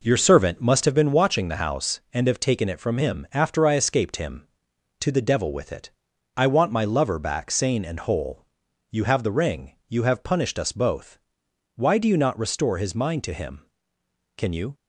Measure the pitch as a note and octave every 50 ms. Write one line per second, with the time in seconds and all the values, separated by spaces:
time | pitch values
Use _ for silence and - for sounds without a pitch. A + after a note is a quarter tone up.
0 | - A2+ B2 A#2 - - F#3+ D3 F#2+ F2 F2 - B2 A#2 C3+ C3 - D3+ C3 D3+
1 | D3+ C#3+ C#3 D#3 F#3 G3 - A#2 F#2+ E2+ D#2 - E2+ D#2 C#2+ C2+ - - - -
2 | _ _ - A#2+ B2 B2+ A#2+ - - C3+ B2+ - A2 G2 F2+ - - A#2 A#2 B2
3 | D3+ C3 G2 C#2+ C#2+ - - C#3 D#3+ - - E3 D#3+ D3+ D3 C#3+ - - - C3+
4 | F#2+ - - - E2 C#2+ C2 C2 - _ _ _ _ _ _ _ _ _ _ _
5 | - D3 C3+ C#3 A2+ A#2+ C3+ B2 F#2+ D2+ C#2 C#2+ C#2+ - - - - - _ _
6 | _ _ _ _ _ _ _ - C3 C3+ C3 D#3 E3+ E3 A#2 A2+ A2 G#2 A2 C3+
7 | D3+ A2 F2 D#2 D2+ D#2 D2 D#2 - - - - C3+ C3 B2+ A2 F#2 D#2+ F2 E2
8 | - - G#2 E2 C#2+ C2+ C#2 - _ _ _ _ _ _ _ _ _ _ - A2
9 | G#2 G#2+ C3+ B2+ A2+ G#2+ G2+ C3+ F3 D3 F2 C2+ C2+ C#2+ _ _ _ _ A2+ A#2+
10 | A#2 B2+ B2+ - _ - F3+ F3 C3 - - F2+ D2+ - - G2+ B2 A2+ D#2+ C#2+
11 | - - - _ _ _ _ _ _ _ _ _ _ _ _ - A#2+ D3 G3 A3+
12 | A3 A3 G3 D#3+ C#3+ C3 - A2 A2+ - - - D#3+ B2 F#2+ E2+ G#2 F#2+ E2 A#2
13 | B2+ D#3 E3 C#3+ - - E2+ - E2 B1+ C2+ D2 _ _ _ _ _ _ _ _
14 | _ _ _ _ _ _ _ - - F#2+ E2+ E2 F2+ C3 C#3+ _ _